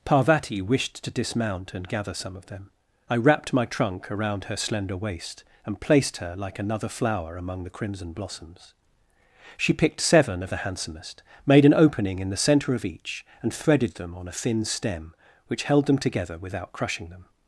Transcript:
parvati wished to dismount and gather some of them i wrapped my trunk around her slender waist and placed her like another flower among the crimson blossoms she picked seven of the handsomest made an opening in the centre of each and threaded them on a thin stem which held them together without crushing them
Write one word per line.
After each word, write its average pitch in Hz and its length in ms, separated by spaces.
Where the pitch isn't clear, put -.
parvati 139 580
wished 110 420
to - 80
dismount 107 600
and 90 140
gather 104 260
some 92 220
of 92 120
them 98 240
i 120 80
wrapped 139 360
my 123 120
trunk 98 460
around 101 340
her 101 120
slender 98 400
waist 92 460
and 104 160
placed - 380
her 87 180
like 95 220
another 107 320
flower 90 480
among 90 260
the 87 60
crimson 92 440
blossoms 87 600
she - 160
picked - 280
seven 120 400
of 95 100
the 92 140
handsomest - 580
made 139 200
an 147 80
opening 101 480
in 95 100
the 98 60
centre 143 380
of 113 100
each - 400
and 113 100
threaded 123 420
them 87 200
on 87 140
a 87 40
thin 113 300
stem 82 520
which - 160
held 143 220
them 139 120
together 90 400
without 92 320
crushing - 380
them 90 160